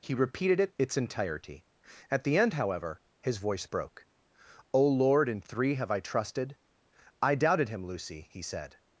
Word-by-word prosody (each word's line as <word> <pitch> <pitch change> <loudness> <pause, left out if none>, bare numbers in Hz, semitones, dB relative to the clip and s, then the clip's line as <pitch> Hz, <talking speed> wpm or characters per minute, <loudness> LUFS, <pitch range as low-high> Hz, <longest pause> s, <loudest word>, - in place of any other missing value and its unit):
He 140 - -5
repeated 135 +9 +2
it 195 -1 +2
its 135 0 +1
entirety. 125 -4 -4 0.4
At 135 -1 0
the 145 +2 +3
end, 230 +2 +5
however, 90 - -3 0.2
his 125 -3 -1
voice 100 -2 -3
broke. - - -6 0.7
"O 135 +1 +7
Lord, 135 +1 +5
in 105 -4 -4
three 130 +7 -1
have 130 -4 -4
I 105 - +1
trusted 130 +8 -3 0.6
I 145 - +5
doubted 150 -2 +4
Him, 105 -5 -8
Lucy," 85 -3 -10
he - - -13
said. - - -8
130 Hz, 165 wpm, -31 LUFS, 105-145 Hz, 0.7 s, O